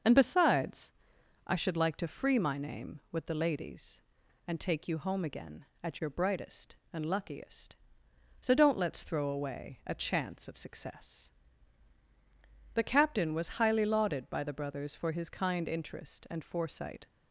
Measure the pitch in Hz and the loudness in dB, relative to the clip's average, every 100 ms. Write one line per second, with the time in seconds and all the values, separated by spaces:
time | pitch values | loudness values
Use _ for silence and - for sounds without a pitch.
0 | 220 240 254 359 320 147 - - - _ | 8 8 8 6 6 6 2 -6 -10 _
1 | _ _ _ _ - 170 - 165 165 - | _ _ _ _ -4 0 0 2 0 0
2 | 165 - 269 262 160 139 143 110 135 160 | -6 0 2 4 2 0 -4 -6 -10 -12
3 | _ 165 - 156 165 151 - - - - | _ -6 -4 0 0 -2 -6 -12 -14 -16
4 | _ _ _ _ - 170 - 156 - 160 | _ _ _ _ -6 -4 0 0 0 -2
5 | 185 190 165 143 160 156 - _ 170 - | -2 -2 -2 -4 -10 -14 -18 _ -8 -4
6 | 151 - 185 180 - - - - _ 160 | -4 0 0 0 -6 -12 -14 -18 _ -6
7 | 156 196 - 143 - - - - - - | -2 -2 -4 -12 -10 -12 -14 -16 -20 -20
8 | _ _ - - - 262 294 - 170 - | _ _ -20 -6 4 8 8 6 0 0
9 | - 156 143 143 139 - - 127 - 170 | -2 -2 0 -2 -4 -6 -10 -10 -8 -4
10 | - 156 127 - - - - - - - | 0 0 0 -8 -12 -10 -10 -8 -8 -10
11 | - - - _ _ _ - _ - _ | -12 -12 -14 _ _ _ -20 _ -20 _
12 | _ _ _ _ - - - - 226 269 | _ _ _ _ -20 -20 -4 -2 2 4
13 | 302 220 160 156 170 - 220 220 214 214 | 4 2 0 0 -4 0 2 4 2 2
14 | 214 143 131 143 147 139 143 143 147 - | 2 -2 -4 -4 -4 -4 -6 -4 -6 -2
15 | 165 160 170 - 185 180 170 165 156 - | -2 -2 -6 -2 -2 0 -2 -4 -4 -10
16 | - - - 165 - 175 160 - - - | -10 -12 -6 -8 -4 -4 -2 -4 -6 -8
17 | - _ _ | -16 _ _